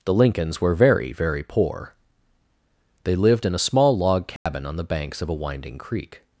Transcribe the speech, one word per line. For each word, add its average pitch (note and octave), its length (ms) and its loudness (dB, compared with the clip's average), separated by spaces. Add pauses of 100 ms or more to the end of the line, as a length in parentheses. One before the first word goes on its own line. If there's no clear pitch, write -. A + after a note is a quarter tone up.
The F#2+ 100 0
Lincolns G2 440 2
were F2 140 2
very, F2 400 4
very D2 300 -4
poor. - 500 -2 (1080)
They F2+ 120 0
lived A2 300 4
in F2+ 80 0
a F2 60 -2
small C3+ 360 4
log F#2 320 0
cabin C#2+ 380 -8
on D2 100 -8
the E2+ 80 -6
banks D#2 380 -6
of E2 80 -4
a E2 40 -2
winding C#2 440 -8
creek. - 460 -10 (160)